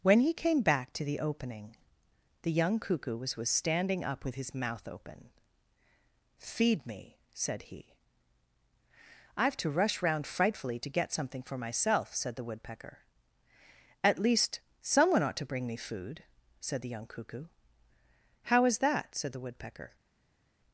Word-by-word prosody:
When 200 +4 +9
he 315 +6 +3
came 330 -3 +2
back 145 - +2
to 155 - -4
the 145 0 -3
opening 120 -8 -6 0.7
the 165 - -1
young 165 +7 +2
cuckoo 150 - -3
was 130 +1 -4
was 115 +1 0
standing 180 +3 +2
up 140 0 -5
with 130 - -4
his 130 -1 -7
mouth 120 -5 -5
open. - - -14 1.1
"Feed 225 - +1
me," 105 -5 -13 0.2
said - - -3
he. - - -16 1.4
"I've 265 +5 +3
to 160 - -1
rush 190 +8 +1
round 155 -4 +1
frightfully 180 - 0
to 140 +6 -7
get 175 - 0
something 130 -4 -4
for 135 - -8
myself," 125 - +1
said 125 -3 -2
the 125 - -7
woodpecker. 115 -1 -11 1.0
"At - - +6
least, 230 +3 +4 0.2
someone 310 +3 +6
ought - - -1
to 150 - -3
bring 130 -2 -4
me 115 -1 -5
food," 110 -5 -9 0.4
said 135 - -4
the 125 - -8
young 110 -2 -8
cuckoo. 115 +4 -11 1.0
"How 245 +1 +6
is 245 -3 +4
that?" 285 +2 +1
said 145 -4 -3
the 130 - -8
woodpecker. 125 -1 -11
145 Hz, 155 wpm, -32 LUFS, 120-195 Hz, 1.4 s, When